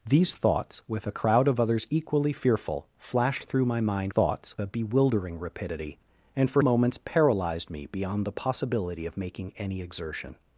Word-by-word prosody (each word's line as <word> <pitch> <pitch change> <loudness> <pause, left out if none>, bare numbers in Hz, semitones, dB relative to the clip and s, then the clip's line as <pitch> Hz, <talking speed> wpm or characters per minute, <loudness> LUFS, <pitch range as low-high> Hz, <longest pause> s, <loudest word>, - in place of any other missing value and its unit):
These 160 +9 +6
thoughts, - - 0
with 110 -1 -5
a 105 - -3
crowd 115 +5 +4
of 130 -4 +3
others 115 -1 +2
equally 150 -1 +1
fearful, 125 -6 0
flashed 125 +2 0
through 130 -1 +1
my 115 -1 0
mind 100 -2 -1
thoughts 100 - 0
a 100 - -3
bewildering 110 -5 +1
rapidity, 80 -3 -7 0.4
and 135 -1 +4
for 140 +1 +4
moments 120 -3 +4
paralyzed 95 - +2
me 75 -3 -9
beyond 100 +1 -3
the 105 - -3
possibility 105 -9 -2
of 85 - -9
making 95 0 -7
any 95 -3 -5
exertion. 85 -3 -6
110 Hz, 165 wpm, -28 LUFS, 95-130 Hz, 0.4 s, These